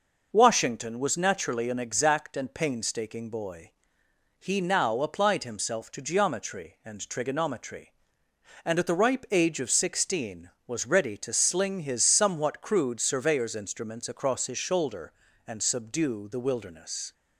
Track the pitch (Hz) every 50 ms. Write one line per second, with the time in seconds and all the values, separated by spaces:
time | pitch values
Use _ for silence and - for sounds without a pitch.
0 | _ _ _ _ _ _ - 202 247 240 - - - 131 117 107 - 113 113 120
1 | 135 135 - 175 180 190 190 190 - - 127 117 117 120 123 123 123 117 110 -
2 | 147 151 147 151 - - - 143 131 123 _ - 165 147 127 117 107 - - 120
3 | 110 107 - 117 117 110 110 110 104 - 101 82 80 - _ _ _ _ _ _
4 | _ _ _ _ _ _ _ _ - - 190 202 180 175 196 185 147 113 110 123
5 | 143 160 - - 202 208 196 143 - 123 110 101 - - 117 113 107 - - -
6 | 135 139 170 196 208 180 131 104 - - - 101 82 80 _ _ _ 110 107 98
7 | - _ - 131 120 135 131 156 165 151 127 107 - - 98 87 - _ _ _
8 | _ _ _ _ _ _ _ _ _ - - - _ 165 165 170 170 - 175 170
9 | 214 247 269 247 - _ 208 180 165 165 156 - 127 - - - - 175 - -
10 | - - 196 170 123 104 90 85 85 - _ _ _ - 123 107 - 120 160 190
11 | 156 117 101 - - - 110 - - - - 175 196 196 190 190 151 143 127 113
12 | - - - - 214 202 180 151 151 147 - - - - 214 185 147 123 120 110
13 | - - 143 131 120 156 156 131 117 110 110 107 101 - - - 117 110 110 117
14 | - - 120 - - 135 123 - - - 127 - - - 180 180 160 127 104 87
15 | 80 - _ _ _ _ _ _ _ - 117 104 - - - 123 113 110 - 160
16 | 160 139 113 104 101 104 117 123 120 135 127 120 101 92 82 80 - - - -
17 | - - _ _ _ _ _